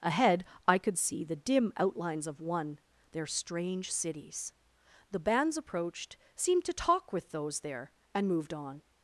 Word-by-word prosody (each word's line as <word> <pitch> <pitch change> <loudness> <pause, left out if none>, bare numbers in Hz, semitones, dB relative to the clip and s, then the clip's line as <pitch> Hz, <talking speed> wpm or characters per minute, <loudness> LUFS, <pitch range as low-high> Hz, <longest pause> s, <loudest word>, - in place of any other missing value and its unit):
Ahead 185 -1 +5 0.2
I 180 0 +9
could 190 0 -1
see 160 - +2
the 165 0 -4
dim 235 - +3
outlines 170 -4 0
of 155 -1 -9
one 160 -3 -3 0.3
their 160 0 -4
strange 180 +4 -3
cities. 160 -4 -3 0.6
The 195 - -2
bands 270 - +3
approached, 170 - -5 0.2
seemed 360 -1 +4
to 350 - -1
talk 350 - +3
with 180 -3 -4
those 150 -2 -3
there, 135 -2 -8 0.2
and 200 0 +2
moved 165 -3 0
on. 145 -1 -10
175 Hz, 160 wpm, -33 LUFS, 155-205 Hz, 0.6 s, I